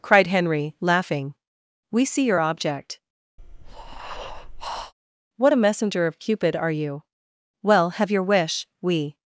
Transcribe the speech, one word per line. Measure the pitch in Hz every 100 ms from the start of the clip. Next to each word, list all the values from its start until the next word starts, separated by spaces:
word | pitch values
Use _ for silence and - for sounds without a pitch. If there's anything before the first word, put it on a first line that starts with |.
cried | - 202 175
Henry, | 185 175 151 151 _
laughing. | 175 175 180 147 139 - _ _ _ _ _
"We | 220
see | 262 -
your | 254 180
object! | 156 160 160 143 - - _ _ _ - - - - - - - - - - - - - - - - _ _ _ _ -
What | 269
a | 285
messenger | 208 214 214 185 170
of | -
Cupid | - 214 170 160
are | 165
you! | 156 147 143 _ _ _ _ _ _
Well, | 202 202 170
have | 175 196
your | 196
wish. | 185 202 160 - - _
We | 180 170 147 - _